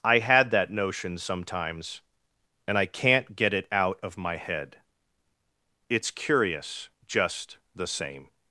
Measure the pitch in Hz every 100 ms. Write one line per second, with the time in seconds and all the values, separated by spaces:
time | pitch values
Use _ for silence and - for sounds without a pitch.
0 | 113 117 113 131 127 107 90 107 98 -
1 | 95 87 - 92 87 90 80 82 - -
2 | _ _ _ _ _ _ - 101 95 -
3 | 127 131 - 101 104 98 - 101 95 95
4 | 98 98 87 85 - 80 69 - _ _
5 | _ _ _ _ _ _ _ _ _ 117
6 | - - - 143 101 78 - - - _
7 | - 110 87 - - - _ 85 87 -
8 | 71 69 - _ _